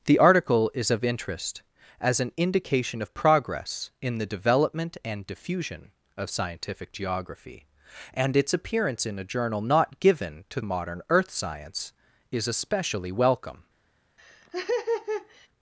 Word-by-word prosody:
The 145 - +7
article 130 -12 +7
is 125 -6 0
of 120 -2 +1
interest 120 -1 -3 0.4
as 125 -1 +3
an 125 -2 -1
indication 155 - 0
of 95 - -11
progress 155 -2 +2
in 125 -3 -3
the 110 - -2
development 140 - +1
and 105 -3 -6
diffusion 155 - -7 0.3
of - - -5
scientific 85 -2 -5
geography, 90 -6 -7 0.5
and 130 +1 0
its 140 +2 +4
appearance 180 - 0
in 105 -3 -6
a - - -6
journal 115 +1 -2
not 140 +4 +3
given 95 - +3
to - - -5
modern 90 -4 -5
earth 185 +2 +5
science 75 -6 -6 0.4
is 120 -2 -1
especially 115 - -2
welcome. 125 +5 +1
120 Hz, 125 wpm, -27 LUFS, 100-155 Hz, 0.5 s, The